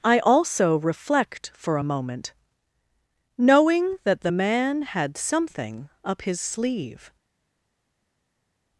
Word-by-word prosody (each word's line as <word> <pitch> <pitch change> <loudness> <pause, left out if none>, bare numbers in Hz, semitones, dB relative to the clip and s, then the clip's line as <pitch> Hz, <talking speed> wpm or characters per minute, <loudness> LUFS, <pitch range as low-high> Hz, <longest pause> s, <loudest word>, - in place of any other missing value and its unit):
I 235 +2 +5
also 220 - +3
reflect 165 - -2
for 160 -3 -3
a 145 - -3
moment, 130 -4 -6 1.0
knowing 325 +9 +5
that 195 -2 0
the 175 - -1
man 235 +11 0
had 155 - -5
something 145 - -4 0.2
up 195 -1 -5
his 180 -3 -4
sleeve. 225 - -5
200 Hz, 100 wpm, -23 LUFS, -, 1.0 s, I